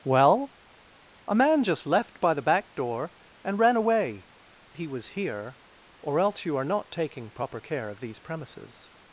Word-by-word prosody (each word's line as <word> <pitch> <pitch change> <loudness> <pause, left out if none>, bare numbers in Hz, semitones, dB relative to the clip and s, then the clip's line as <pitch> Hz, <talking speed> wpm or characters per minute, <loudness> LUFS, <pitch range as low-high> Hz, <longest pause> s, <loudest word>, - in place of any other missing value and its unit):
"Well?" 140 - +6 0.8
"A 205 - +1
man 275 +4 +6
just 170 -9 -1
left 180 +10 +1
by 170 -2 +4
the 145 - -4
back 190 +8 +2
door 120 +7 -4 0.3
and 195 +2 -3
ran 235 +2 +7
away. 220 - +1 0.5
He 170 -1 -8
was 130 -6 -8
here 105 - -6 0.4
or 145 0 -1
else 200 +2 +1
you 160 -4 -1
are 135 0 -1
not 205 +6 -2
taking 140 -9 -6
proper 120 -1 -7
care 130 -3 -6
of 105 0 -12
these 115 -4 -10
premises." 160 -4 -10
160 Hz, 170 wpm, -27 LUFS, 130-205 Hz, 0.8 s, ran